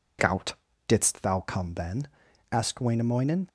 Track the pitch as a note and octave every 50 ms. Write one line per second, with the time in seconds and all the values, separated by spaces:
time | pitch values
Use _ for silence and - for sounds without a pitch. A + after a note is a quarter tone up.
0 | _ _ _ - G2 - F#2+ F#2 - - - _ _ _ _ _ _ - A#2 G2+
1 | - - - - - G2+ F#2 F#2 - - - G2+ F2+ E2+ F2 F#2 F2 E2 F#2 B2+
2 | C#3+ C#3+ _ _ _ _ _ _ _ _ - A#2 A#2 - - - B2+ A#2+ A#2 A#2
3 | A#2 A#2 A#2+ B2 C3 C#3+ E3 F#3 F#3 -